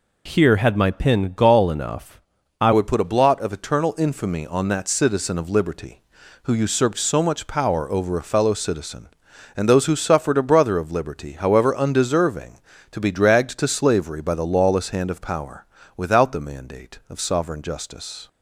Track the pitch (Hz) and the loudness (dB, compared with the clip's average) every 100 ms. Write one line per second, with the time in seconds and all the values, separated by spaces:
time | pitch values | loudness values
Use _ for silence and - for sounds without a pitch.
0 | _ _ - - 147 104 120 104 95 - | _ _ -4 4 4 4 2 2 0 2
1 | 139 110 95 92 117 117 92 76 62 58 | 0 0 -2 2 6 6 4 -2 -6 -10
2 | - - _ _ _ _ 113 110 101 120 | -14 -20 _ _ _ _ 4 4 2 -2
3 | 87 117 135 135 107 101 - 147 160 143 | 0 2 2 2 -4 -8 -4 -2 -2 -2
4 | 156 139 101 85 76 90 98 98 - - | -2 -2 -4 -4 -4 -4 -2 -2 -4 0
5 | 139 98 - 87 82 104 95 87 65 - | 0 0 -4 -6 0 0 0 -8 -16 -20
6 | _ _ - - - 113 107 - 123 - | _ _ -20 -12 -4 -2 0 0 0 0
7 | - 147 170 151 - 147 127 85 71 95 | -2 0 0 -4 -6 -2 0 -2 -2 -4
8 | 90 87 - 107 110 101 - 78 - 60 | -2 -6 0 2 2 0 -4 -6 -10 -16
9 | - _ _ - - - 107 131 160 151 | -20 _ _ -20 -14 -2 4 4 4 -4
10 | - 156 - 139 131 156 131 90 78 85 | 2 2 2 -2 2 2 4 -2 -2 -6
11 | 76 - 73 71 95 107 123 135 139 131 | -6 -12 -14 -4 2 4 4 0 0 2
12 | 123 156 175 87 60 58 _ - _ - | 2 2 0 -4 -14 -20 _ -20 _ -4
13 | 104 90 104 117 127 - 143 - 143 110 | -4 2 4 4 2 -4 -4 0 2 2
14 | 82 78 78 82 82 90 95 95 - 95 | 0 -8 -4 -4 0 2 2 0 -2 -6
15 | 92 90 - 85 69 - _ _ - - | -4 -6 -8 -8 -8 -16 _ _ -20 -10
16 | 90 110 131 82 73 69 65 64 64 - | 2 4 4 -2 -10 -12 -16 -18 -20 -20
17 | _ 90 - 90 82 76 80 73 - - | _ -10 -4 -2 -2 -8 -8 -10 -12 -16
18 | - - - _ | -16 -16 -20 _